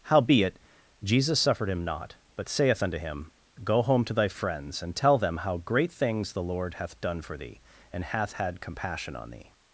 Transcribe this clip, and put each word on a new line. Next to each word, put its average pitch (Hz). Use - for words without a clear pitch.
Howbeit 120
Jesus 135
suffered 117
him 87
not, 82
but -
saith 131
unto 87
him: 76
"Go 113
home 123
to 113
thy 107
friends, 73
and 85
tell 139
them 85
how 90
great 127
things 110
the 95
Lord 90
hath -
done 85
for 78
thee, 64
and 90
hath 107
had 90
compassion 85
on 58
thee." 57